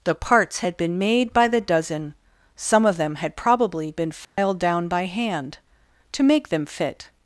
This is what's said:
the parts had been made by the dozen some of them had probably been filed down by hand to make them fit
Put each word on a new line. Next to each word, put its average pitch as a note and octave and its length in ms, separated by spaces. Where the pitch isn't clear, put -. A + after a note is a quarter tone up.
the E3 120
parts - 460
had F3+ 160
been E3+ 200
made A3+ 340
by A#3 160
the A#3 140
dozen D#3+ 540
some A3 320
of F#3 100
them D3+ 180
had D3+ 200
probably F#3 560
been D#3+ 200
filed G3 460
down E3+ 300
by F3 180
hand F3+ 540
to C#4+ 100
make D4 260
them D#3 160
fit - 460